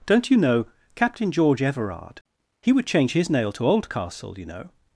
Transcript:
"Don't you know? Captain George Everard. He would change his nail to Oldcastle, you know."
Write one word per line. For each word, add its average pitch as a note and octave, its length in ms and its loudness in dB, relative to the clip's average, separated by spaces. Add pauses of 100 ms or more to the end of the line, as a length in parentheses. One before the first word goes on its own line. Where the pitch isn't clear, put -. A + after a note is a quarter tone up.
"Don't A#3 240 2
you C4 80 6
know? B2 280 2 (300)
Captain A#3 360 -2
George D3 300 2
Everard. G#2+ 600 -6 (400)
He A#3+ 100 0
would C4 140 2
change C#3 280 2
his F3 160 0
nail A#2 240 0
to A#2+ 120 -6
Oldcastle, G2 720 -2
you F#2 80 -14
know." F#2 240 -16 (260)